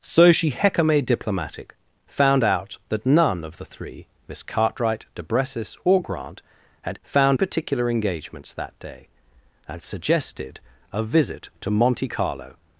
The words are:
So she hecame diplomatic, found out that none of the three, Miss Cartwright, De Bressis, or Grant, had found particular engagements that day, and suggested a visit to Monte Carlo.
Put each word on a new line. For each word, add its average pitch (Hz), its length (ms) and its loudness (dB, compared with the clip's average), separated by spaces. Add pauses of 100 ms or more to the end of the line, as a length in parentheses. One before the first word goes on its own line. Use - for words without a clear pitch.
So 175 300 8
she 165 200 4
hecame 156 540 2
diplomatic, 101 720 -2 (320)
found 139 340 2
out 98 360 0 (100)
that 110 180 -4
none 127 380 4
of 80 140 -10
the - 80 -10
three, 71 400 -12 (240)
Miss 76 120 -4
Cartwright, 110 720 -2
De - 80 -8
Bressis, 113 640 -4
or 185 180 4
Grant, 76 400 -8 (400)
had 95 220 -6
found 139 340 2
particular 131 560 0
engagements 90 640 -4
that 73 280 -10
day, 69 260 -14 (600)
and 80 120 -8
suggested 92 800 -4 (320)
a 104 100 -2
visit 110 480 0 (120)
to 101 100 -4
Monte 120 380 2
Carlo. 69 460 -4 (240)